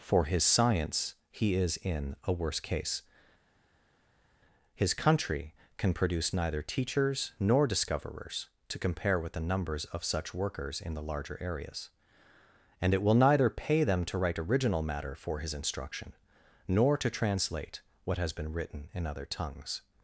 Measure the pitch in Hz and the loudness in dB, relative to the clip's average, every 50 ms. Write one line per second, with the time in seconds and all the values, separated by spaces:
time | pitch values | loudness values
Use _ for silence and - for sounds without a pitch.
0 | - - 107 90 80 73 90 85 - - - - 117 120 110 85 76 76 - - | 0 4 4 4 4 4 2 2 4 4 6 6 6 4 4 2 2 0 -2 -4
1 | - - - _ _ _ - - 110 104 90 95 92 87 - - - 98 82 76 | -6 -6 -10 _ _ _ -4 0 2 2 4 4 2 2 0 -2 -2 -2 -2 -2
2 | 71 69 69 - - - 92 85 82 78 - - - - 90 76 - - - - | -2 -4 -6 -4 -2 -2 -2 0 0 -2 -2 -4 -4 -2 -2 -2 -2 -4 -6 -6
3 | - _ _ - - _ _ _ _ _ _ _ _ _ _ _ _ _ _ _ | -8 _ _ -20 -20 _ _ _ _ _ _ _ _ _ _ _ _ _ _ _
4 | _ _ _ _ _ _ _ _ _ _ _ _ _ _ _ - 104 92 - - | _ _ _ _ _ _ _ _ _ _ _ _ _ _ _ 0 0 0 0 2
5 | - 156 160 151 - - 80 71 73 76 _ _ - _ _ - - 95 85 - | 4 4 4 4 2 -2 -4 -6 -6 -10 _ _ -20 _ _ 0 0 0 2 2
6 | 95 85 87 82 78 - - 92 85 82 76 76 73 - - - 127 - - 143 | 2 2 2 0 -2 0 0 0 0 0 -2 -2 -6 -4 -4 -4 -4 0 0 0
7 | 139 139 135 135 - - - _ 98 101 117 143 151 120 101 - - - 78 71 | 0 0 0 -4 -6 -8 -4 _ 4 4 6 6 4 4 2 -2 -2 -2 -4 -4
8 | - - - - - - - - - - _ _ _ _ - - - 92 85 - | -4 -8 -12 -10 -12 -10 -10 -10 -10 -12 _ _ _ _ -8 -2 -2 -2 -2 0
9 | - 101 95 85 80 82 - 82 80 85 92 98 90 78 78 76 - - - 85 | 2 2 2 2 0 -2 -4 -2 0 0 0 0 0 -2 -4 -4 -6 -6 -8 -6
10 | - - - 87 85 - - 90 98 101 - - 69 69 69 - - 85 80 76 | -4 -2 -2 -2 -4 -4 -4 -2 -2 -2 -2 -4 -6 -6 -6 -6 -6 -4 -4 -4
11 | 76 76 76 73 71 - - - 85 90 85 71 - - - - - - _ _ | -4 -4 -4 -4 -4 -6 -8 -6 -4 -4 -4 -4 -8 -8 -10 -12 -14 -14 _ _
12 | _ _ _ _ - - - - - _ _ _ _ _ _ _ 90 92 95 95 | _ _ _ _ -20 -20 -20 -20 -20 _ _ _ _ _ _ _ 2 2 2 4
13 | 104 101 110 120 131 139 147 139 131 113 - - - - 151 160 156 113 92 90 | 4 6 6 8 8 6 6 6 4 2 2 -2 -2 0 2 2 4 2 2 0
14 | 87 - - 92 92 87 82 - 80 85 117 139 131 117 92 80 80 78 73 73 | 0 -2 -2 0 0 0 0 -2 0 0 0 2 2 2 2 0 0 -2 -4 -4
15 | 69 69 69 - - 87 78 73 76 78 76 71 71 - - - 67 69 - - | -6 -8 -10 -8 -6 -6 -6 -4 -4 -6 -6 -6 -6 -6 -6 -6 -10 -8 -10 -12
16 | - - - _ _ _ _ _ _ - _ _ _ - 92 101 120 139 147 - | -12 -14 -16 _ _ _ _ _ _ -20 _ _ _ 0 2 4 4 4 2 2
17 | - 117 - - 117 104 101 95 - - 85 78 - - - - _ _ _ _ | 0 -4 -2 0 0 0 2 0 -2 -2 -4 -6 -6 -8 -12 -18 _ _ _ _
18 | _ - 90 90 87 78 - - 78 76 78 85 78 - - 76 73 - - 90 | _ -2 -2 0 0 -2 -2 -4 -6 -4 -4 -4 -4 -4 -8 -12 -12 -8 -6 -4
19 | 85 78 73 71 69 - - - 87 73 69 69 62 - - - _ _ _ _ | -4 -4 -4 -6 -8 -8 -6 -6 -4 -6 -6 -10 -10 -10 -10 -10 _ _ _ _